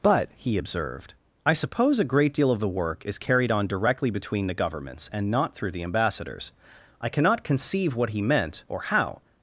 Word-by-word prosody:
'But,' - - +4
he - - -2
observed, 65 +2 -5 0.3
'I 160 - +6
suppose 235 - +2
a - - +3
great 145 +2 +3
deal 140 -3 +3
of 115 -4 0
the 105 - 0
work 85 -3 -4
is 105 -1 -4
carried 125 -1 +2
on 105 -2 +1
directly 120 +7 +1
between 100 -1 -3
the 90 - -2
Governments 75 -6 -4
and 105 -1 -3
not 135 +8 0
through 100 - -5
the 90 -2 -7
Ambassadors. 110 +3 -1 0.5
I - - -2
cannot 185 +10 +3
conceive 155 +2 +2
what 120 -1 0
he 105 -1 -3
meant 140 +8 +1
or - - -6
how - - 0
115 Hz, 195 wpm, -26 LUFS, 100-145 Hz, 0.5 s, I